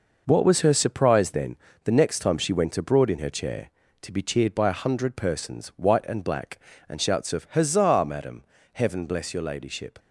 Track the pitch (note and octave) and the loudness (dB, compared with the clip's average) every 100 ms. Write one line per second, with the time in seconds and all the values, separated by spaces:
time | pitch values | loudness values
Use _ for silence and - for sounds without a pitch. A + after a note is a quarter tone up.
0 | _ _ - E3 F3+ F3+ D#3 C#3 B2 - | _ _ 2 4 6 4 4 2 0 2
1 | C3 A2 F#2 - C2 B1 _ _ - A#2+ | 4 6 4 -2 -6 -10 _ _ 2 4
2 | D#3+ - G2 D#2+ - F2 E2 - E2 C3+ | 4 2 -2 0 -2 0 0 -4 2 2
3 | B2 D#2 D2 - C2+ A1 G#1 _ _ _ | 2 0 -6 -6 -8 -8 -12 _ _ _
4 | - F#2+ - A#2+ A2 G#2 G#2 F2+ C#3 B2 | -8 -6 -2 0 0 2 0 0 -4 -2
5 | B2+ - F#2+ D2+ - A#1 - - F#2+ A2 | -4 -4 -4 -4 -8 -12 -14 -2 2 2
6 | - A2 F2+ C#2+ - - - - _ D2+ | 0 -6 -4 -6 -8 -18 -20 -20 _ -6
7 | - F2+ - E2 - D#3 D3+ F#3 F#3+ A#2 | -2 -2 -2 -8 -2 -2 0 2 4 4
8 | D2+ D2 C2+ A#1 _ _ _ - A#2 F#2 | 2 -4 -10 -14 _ _ _ -2 -2 -2
9 | E2 F2 E2 F2+ D#2+ C#2+ C2 - - - | -4 -6 -4 -6 -6 -8 -10 -12 -12 -16
10 | _ | _